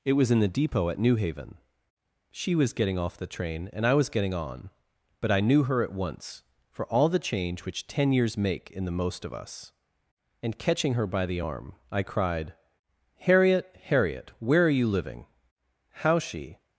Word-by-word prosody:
It 135 - +2
was 135 -3 +4
in 120 - +6
the 105 - +4
depot 95 - 0
at 85 - -5
New 120 +4 +4
Haven. 80 - -5 0.7
She 180 - -2
was 140 -6 +2
getting 100 -7 0
off 85 0 -4
the - - -7
train 85 +1 -6
and 110 +2 -3
I 120 - +5
was 145 -2 +3
getting 100 -4 -1
on, 70 -8 -7 0.5
but 115 - -1
I 100 -1 +4
knew 135 +8 +5
her 130 -3 +1
at - - -6
once 95 -5 -7 0.3
for - - -7
all 145 - +4
the 180 +2 +1
change 90 - -4
which 95 -2 -6
ten 140 -3 +1
years 120 -4 +2
make 100 -5 -3
in 95 0 -6
the 90 - -4
most 90 0 -4
of - - -9
us, - - -12 0.7
and 115 -2 -5
catching 160 -6 0
her 115 -3 +1
by 95 -1 -2
the 90 -1 -3
arm, 80 -7 -7 0.2
I 100 -1 -1
cried, 85 -4 -3 0.6
'Harriet, 185 0 +4
Harriet, - - 0
where 150 +10 +5
are 150 -4 +4
you 125 -2 +3
living?' 90 - -3 0.6
How 160 +2 +2
she 165 0 -9
110 Hz, 195 wpm, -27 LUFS, 90-140 Hz, 0.7 s, in